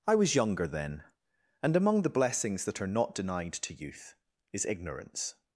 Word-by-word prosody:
I 215 - +7
was 200 -8 +5
younger 100 -10 +2
then, 75 -1 -6 0.6
and 145 +5 +3
among 210 +3 +5
the 155 - +1
blessings 125 -7 +1
that 105 - -4
are 100 - -2
not 115 +5 0
denied 90 -4 -4
to - - -4
youth - - -13 0.4
is - - -1
ignorance. - - -5
110 Hz, 175 wpm, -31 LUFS, -, 0.6 s, I